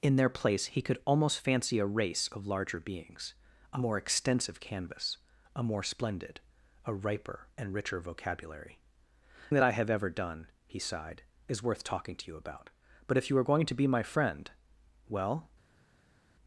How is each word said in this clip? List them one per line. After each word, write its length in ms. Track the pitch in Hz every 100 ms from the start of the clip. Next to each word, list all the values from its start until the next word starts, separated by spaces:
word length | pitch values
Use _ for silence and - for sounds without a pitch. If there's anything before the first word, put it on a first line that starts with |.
In 140 | 147
their 140 | 135 127
place 380 | - 117 98 -
he 140 | -
could 180 | - 127
almost 360 | - 147 151 -
fancy 380 | - 127 - 113
a 60 |
race 420 | 101 107 98 - -
of 180 | 107 101
larger 320 | 95 95 85
beings, 560 | 104 90 - - - - - - -
a 60 | 131
more 200 | 120 107
extensive 600 | - - 135 123 - 87
canvas, 580 | - 98 85 - - - _ _ _
a 60 | -
more 220 | 117 104
splendid, 580 | - - 117 92 - - - _ _ _
a 80 | -
riper 540 | 101 104 104 - - -
and 160 | - 104
richer 280 | 98 - 92
vocabulary. 800 | 87 82 95 85 80 73 - - _ _ _ _ _ - -
"That 100 | 143
I 100 | 127
have 180 | 110 110
ever 180 | 107 98
done," 400 | 82 90 80 80 _ _
he 120 | 92
sighed, 440 | - 85 80 82 - _ -
"is 140 | 117
worth 220 | 117 104
talking 320 | - 92 - 87
to 160 | -
you 60 | 80
about. 320 | - 71 - _ _ - -
But 120 | 127
if 100 | -
you 80 | 135
are 140 | 123
going 160 | 147 156
to 80 |
be 120 | 127 139
my 160 | 120
friend" 480 | 110 156 127 73 - - _ _ - _ -
"Well?" 420 | 104 95 151 160 _ _ _ _ _ _ _ _ _